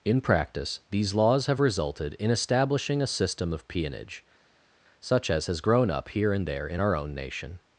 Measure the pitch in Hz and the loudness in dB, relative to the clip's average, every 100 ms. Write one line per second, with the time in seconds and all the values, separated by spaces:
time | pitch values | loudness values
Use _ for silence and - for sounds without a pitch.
0 | 101 127 - 87 71 71 69 - _ 101 | 2 2 4 2 2 -6 -6 -10 _ -2
1 | 101 104 110 135 131 135 139 92 76 - | 0 4 4 4 2 2 2 2 -4 -4
2 | 73 - 107 117 - 127 135 139 - 143 | -6 -2 0 0 2 2 2 0 -2 -2
3 | 139 - 92 - 87 80 - 90 78 57 | -2 0 -2 0 -4 -4 -4 -4 -4 -6
4 | 53 - _ _ _ _ _ _ _ _ | -12 -16 _ _ _ _ _ _ _ _
5 | - 127 - 80 85 82 107 120 120 69 | 0 2 2 0 0 0 4 4 4 0
6 | - 107 104 101 82 71 76 87 104 80 | -4 0 2 0 -2 -4 -4 0 0 0
7 | 73 71 67 - 64 92 _ | -2 -8 -8 -10 -12 -14 _